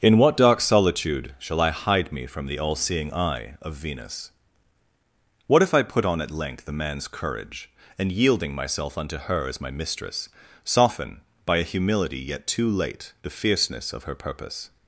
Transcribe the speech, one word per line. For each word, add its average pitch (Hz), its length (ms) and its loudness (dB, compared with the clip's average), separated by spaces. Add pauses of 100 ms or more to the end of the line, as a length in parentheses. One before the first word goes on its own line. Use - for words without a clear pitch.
In 110 160 8
what 139 180 6
dark 120 260 6
solitude 82 760 2
shall 80 240 -2
I 82 80 4
hide 92 420 0
me 65 140 -8
from 69 220 -8
the 69 100 -4
all 78 180 0
seeing 76 380 -4
eye 69 480 -4
of 80 140 -8
Venus? 69 560 -10 (1120)
What 151 160 6
if 185 140 4
I 139 80 6
put 110 220 0
on 85 160 2
at 73 100 -6
length 73 360 -6
a 76 40 -8
man's 73 360 -4
courage, - 640 -8 (300)
and 95 120 0
yielding 92 440 2
myself 69 420 -4
unto 78 200 -6
her 73 300 -2
as 65 140 -8
my 65 80 -8
mistress, 69 600 -8 (340)
soften - 580 2 (240)
by 85 120 2
a 85 60 2
humility 92 540 0
yet 67 320 -6
too 117 240 0
late 90 400 -4 (120)
the 82 60 -6
fierceness - 600 -2
of - 140 -10
her 69 100 -8
purpose? - 540 -10 (180)